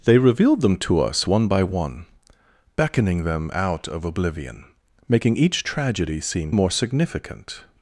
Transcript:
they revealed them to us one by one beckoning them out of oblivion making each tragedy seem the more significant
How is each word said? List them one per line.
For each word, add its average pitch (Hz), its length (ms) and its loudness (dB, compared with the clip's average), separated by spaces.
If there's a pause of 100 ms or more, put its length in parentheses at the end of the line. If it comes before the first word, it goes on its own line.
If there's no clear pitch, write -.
they 117 140 6
revealed 175 440 4
them 95 160 4
to - 220 0
us 62 300 -2
one 104 220 2
by 95 160 2
one 82 420 -6 (720)
beckoning 98 480 0
them 80 280 -4
out 90 360 -4
of 82 160 -8
oblivion 82 600 -6 (440)
making 117 280 2
each 170 280 0
tragedy 92 560 -4
seem 78 340 -4
the - 40 -2
more 95 180 2
significant - 880 -4 (200)